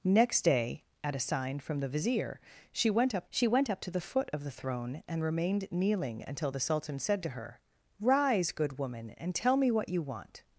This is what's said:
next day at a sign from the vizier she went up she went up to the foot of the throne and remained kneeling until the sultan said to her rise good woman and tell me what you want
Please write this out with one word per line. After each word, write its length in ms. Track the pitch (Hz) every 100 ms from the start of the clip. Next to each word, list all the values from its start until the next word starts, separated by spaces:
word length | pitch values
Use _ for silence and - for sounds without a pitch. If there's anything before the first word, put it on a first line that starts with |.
next 380 | 185 202 240 -
day 420 | 175 131 117 139 _ _
at 120 | 147
a 40 | 139
sign 400 | - 139 131 143
from 200 | - 147
the 80 | 135
vizier 520 | 147 190 247 120 - - - -
she 180 | - 226
went 240 | 208 254
up 140 | 196 -
she 160 | - 233
went 220 | 247 277
up 140 | 190
to 100 | -
the 80 | 175
foot 300 | - 262 269
of 120 | 147
the 60 | 143
throne 520 | - 135 123 120 147
and 160 | - 165
remained 460 | 160 160 175 202 190
kneeling 540 | 175 196 208 135 110
until 280 | - 139 143
the 80 | 135
sultan 380 | - 156 - 139
said 200 | - 202
to 80 | 165
her 280 | 120 113 - _ _ _ _
rise 540 | 214 269 285 214 175
good 260 | - 147 135
woman 320 | 131 120 113 -
and 180 | 175
tell 220 | - 240 269
me 120 | 262
what 200 | 220 -
you 120 | 180
want 440 | 139 110 - - _